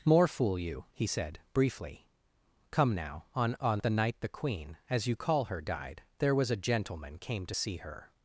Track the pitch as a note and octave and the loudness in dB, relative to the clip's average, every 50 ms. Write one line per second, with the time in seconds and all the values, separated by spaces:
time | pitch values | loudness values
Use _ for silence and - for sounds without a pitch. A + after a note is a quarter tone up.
0 | - D#3 D#3 E3+ F3+ D#3 - - B2+ G#2 F#2 F2+ F2 E2+ D2 B1+ - _ _ - | 8 8 8 8 8 6 4 0 2 2 2 0 -2 -4 -6 -6 -10 _ _ -4
1 | A#2 - - - E2+ D2+ D#2+ - - _ _ C3+ C3+ C3 - - - D2+ - - | -2 -2 -2 -4 -4 -6 -8 -12 -18 _ _ 2 2 2 0 -4 -10 -12 -12 -16
2 | _ _ _ _ _ _ _ _ _ _ _ _ _ _ - - D3 B2 G#2+ F2+ | _ _ _ _ _ _ _ _ _ _ _ _ _ _ 2 2 4 4 2 0
3 | D#2 D2 C#2+ D#2+ - _ _ C3 A#2+ A2+ C3 - C#3 A#2+ G#2+ G#2 - A#2+ A2 G#2+ | -4 -6 -10 -12 -14 _ _ 0 0 0 0 0 0 0 0 2 0 0 2 2
4 | A2 A#2 - _ - A2 - - - C#3+ G#2+ E2 D2 D2+ D#2 - _ _ C3 A#2+ | 2 0 -2 _ -8 -8 -6 -4 -4 -4 -4 -4 -8 -12 -14 -18 _ _ -2 0
5 | G#2 B2 A#2 - - - D#3+ D3 B2 - F#2+ E2 D#2 F2 E2+ C#2+ C#2 C2 - - | 0 0 -2 -2 0 0 2 2 0 -2 -6 -6 -4 -4 -6 -4 -6 -10 -12 -16
6 | - _ _ _ C#3+ C#3+ C#3 C3+ C3+ A2+ A#2+ G2+ - - A#2+ A2+ G2 - G2 D#2+ | -20 _ _ _ 2 2 4 2 2 2 0 -2 0 0 0 0 0 -4 -6 -8
7 | D2 C#2 D2+ - - - A#2+ G2+ F#2 - G2 - - A2+ F2+ D#2+ - D#2+ D2 - | -8 -12 -12 -12 -8 -6 -6 -6 -4 -4 -4 -4 -4 -4 -6 -8 -8 -12 -12 -12
8 | - - _ _ | -16 -20 _ _